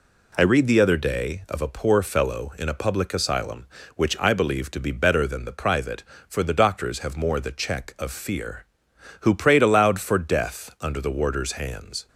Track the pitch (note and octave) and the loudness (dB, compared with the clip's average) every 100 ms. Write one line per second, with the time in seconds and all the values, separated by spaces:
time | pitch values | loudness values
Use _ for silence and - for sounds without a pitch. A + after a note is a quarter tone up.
0 | _ _ _ - F2+ C3 B2+ A2 G2+ E2+ | _ _ _ 2 4 4 4 4 4 2
1 | D2+ B1 B1+ G2 - - D2+ - A2 G#2 | 0 -4 -4 -8 -8 -6 -6 -2 2 2
2 | F#2 D#2 C2 A#1 C2 - D#2 D2+ A2 G2 | 2 0 0 -2 -10 -6 -6 -2 -2 -2
3 | F2+ F#2 - C2+ A1 A#1 - - - - | -2 -2 -2 -2 -4 -10 -16 -20 -18 -2
4 | D#2 - F#2+ G2+ D#2 C2+ C2 - C2+ B1+ | -2 0 0 0 0 -2 -6 -6 -6 0
5 | F2+ E2 C#2 C2 - - G#2 E2 B1+ A1+ | 2 2 0 -4 -10 -4 -2 -2 -4 -12
6 | - - _ - F2 E2 G#2+ F#2+ B1 - | -14 -20 _ -2 0 4 2 2 -8 -6
7 | C#2 C#2 D#2+ D2 C2 C2+ - C#2 - - | -8 -4 -2 -2 -4 -8 -6 -6 -8 -10
8 | C2 - - E2+ A1+ - _ _ _ _ | -10 -8 -6 -6 -6 -12 _ _ _ _
9 | - - A2+ G2 D3 D3 A#2 G#2+ G#2+ G2 | -20 0 2 4 6 6 6 6 6 2
10 | - G2 E2 D#2+ A#1 - - _ D#2 C#2 | 0 -2 0 -2 -2 -8 -18 _ -6 -4
11 | C#2 C2+ C#2+ C2+ C2 - C#2 A1 G1+ - | -4 -2 -2 -2 -6 -6 -8 -8 -12 -14
12 | - | -12